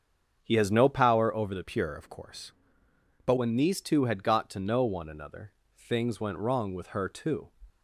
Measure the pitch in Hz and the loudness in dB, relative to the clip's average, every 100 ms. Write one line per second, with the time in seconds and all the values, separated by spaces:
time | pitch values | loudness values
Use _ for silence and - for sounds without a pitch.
0 | _ _ _ _ - 110 101 110 139 135 | _ _ _ _ 0 2 4 4 4 4
1 | 123 113 113 110 101 95 - 117 82 71 | 4 4 2 -2 -4 -6 -4 -4 -4 -6
2 | - - - - - _ _ _ _ _ | -16 -18 -16 -18 -20 _ _ _ _ _
3 | _ _ - 123 117 117 160 196 - 151 | _ _ 0 2 2 2 2 0 0 2
4 | 127 98 113 110 - 107 98 120 123 90 | 2 0 2 2 0 -6 -2 0 0 -2
5 | 78 76 73 - 104 _ _ _ - 117 | -8 -12 -14 -16 -18 _ _ _ -4 -2
6 | 117 104 107 82 110 131 101 92 - 107 | -2 -2 -6 -4 -2 -2 -2 -8 -6 -4
7 | 92 - 160 117 - _ - _ | -4 -4 -4 -4 -6 _ -20 _